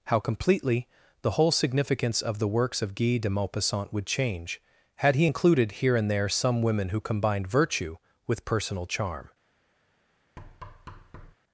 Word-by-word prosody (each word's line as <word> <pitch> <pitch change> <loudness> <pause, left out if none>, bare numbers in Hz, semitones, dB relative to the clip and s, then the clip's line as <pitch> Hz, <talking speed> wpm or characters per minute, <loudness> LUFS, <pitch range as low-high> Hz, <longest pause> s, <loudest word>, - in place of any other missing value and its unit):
How 115 - +2
completely 125 - 0 0.3
the - - 0
whole 160 +1 +4
significance 135 -5 +1
of 115 -2 -4
the 110 -1 0
works 120 +3 0
of 100 -3 -4
Guy 120 +3 +1
de 110 -3 -2
Maupassant 100 0 -2
would 105 -2 -4
change 100 -11 -3 0.3
had 140 -1 +4
he 165 +4 +5
included 135 - +4
here 130 +3 +2
and 110 -3 +1
there 100 -1 0
some 120 +3 +1
women 105 -4 0
who 110 +4 -2
combined 105 -3 -2
virtue 115 - 0 0.3
with - - -3
personal 90 -3 -3
charm! - - -5
115 Hz, 145 wpm, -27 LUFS, 100-130 Hz, 0.3 s, he